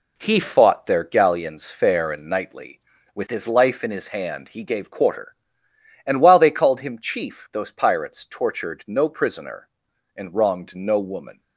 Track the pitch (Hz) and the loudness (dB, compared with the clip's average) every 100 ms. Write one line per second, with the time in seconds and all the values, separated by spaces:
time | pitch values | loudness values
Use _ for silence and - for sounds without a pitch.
0 | _ _ - 220 - - 107 87 - 87 | _ _ 0 0 2 6 6 4 -2 -2
1 | 82 110 95 87 80 78 - - 110 87 | 2 2 2 2 -6 -10 -14 0 0 2
2 | 80 76 76 95 92 64 65 - _ _ | -2 -6 -6 -6 -6 -16 -20 -20 _ _
3 | _ - 98 110 113 117 131 123 117 98 | _ -10 -8 -6 0 4 4 2 -8 -8
4 | - 104 87 71 67 107 107 107 - - | -8 -8 -8 -10 -12 -16 -8 -8 -8 0
5 | 127 - - _ _ _ _ _ _ _ | 0 0 -16 _ _ _ _ _ _ _
6 | - 135 165 180 156 151 151 127 135 113 | -6 4 6 8 6 4 2 2 -6 -10
7 | - 247 131 - - 107 98 - 117 87 | -10 -8 -10 -14 -12 -10 -10 0 0 0
8 | 73 - - - 120 - 85 78 - 113 | -4 -12 -16 -4 -4 -4 -10 -10 -6 -2
9 | 151 151 127 - 69 50 _ _ _ _ | -2 -2 -4 -4 -12 -16 _ _ _ _
10 | _ - 95 92 104 90 87 90 98 107 | _ -14 -8 0 0 0 -8 -10 -2 -2
11 | 95 92 64 50 _ | -2 -12 -14 -20 _